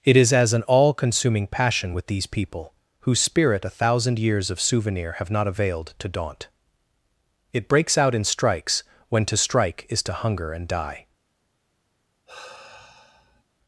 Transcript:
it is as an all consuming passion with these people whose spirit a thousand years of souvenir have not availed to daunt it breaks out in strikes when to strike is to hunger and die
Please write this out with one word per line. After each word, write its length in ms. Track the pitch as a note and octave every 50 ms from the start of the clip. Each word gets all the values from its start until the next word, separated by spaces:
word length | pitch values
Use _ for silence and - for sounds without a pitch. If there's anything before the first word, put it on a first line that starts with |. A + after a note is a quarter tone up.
| _
it 140 | C#3+ B2
is 160 | B2+ B2+ A#2 C3+
as 200 | B2 B2 G#2+ A2+
an 100 | A#2 -
all 300 | - B2+ C3 C#3+ D3 C#3
consuming 520 | - - B2 - - - B2 A2 G#2 G2+
passion 480 | - - - B2+ A#2+ - - - F#2
with 160 | F2 F2+ -
these 180 | - G2+ F#2+ -
people 480 | - - A2 G2 - - E2+ D#2 - _ _ _ _ _ _
whose 180 | - C3 B2 -
spirit 460 | - - _ E3+ E3 C3+ G#2 F#2+ -
a 40 | F#2+
thousand 480 | - - A#2 A#2 A#2+ B2 A2+ B2+ A#2+
years 320 | A2+ A2 A2+ G#2+ G2+ F#2+ -
of 120 | F#2 -
souvenir 520 | - - B2 A#2 G#2 G#2+ F#2+ F2+ E2+ E2 D#2+
have 160 | - G2 E2+
not 180 | G#2+ G#2 G#2
availed 460 | G2+ F#2 G#2 G2+ F#2+ F2 D#2+ E2 - - _
to 80 | -
daunt 400 | G2 F2 F#2 E2 D2 C#2 _ - - _ _ _ _ _ _ _ _ _ _ _ _ _ _ _ _ _ _ _ _
it 160 | - B2 G#2
breaks 300 | _ C#3 D3+ E3 - -
out 180 | D#3 C#3+ C3+ A#2+
in 80 | A2 G2+
strikes 600 | - - - - A#2 F#2+ D#2+ - - - - - _ _ _ _ _
when 160 | A#2+ - G2+
to 100 | - G#2+
strike 500 | G2+ - - - B2+ G#2+ F2+ - - - -
is 120 | - - -
to 100 | - F2+
hunger 400 | - - A2+ G#2 E2+ E2 D#2 D#2+
and 160 | E2+ F2 E2+
die 380 | F#2 E2+ D#2 C#2+ D2 - - _ _ _ _ _ _ _ _ _ _ _ _ _ _ _ _ _ _ _ _ _ _ _ _ _ - - - - - - - - - - - - _ - _ _ _ _ _ _ _ _ _ _ _ _ _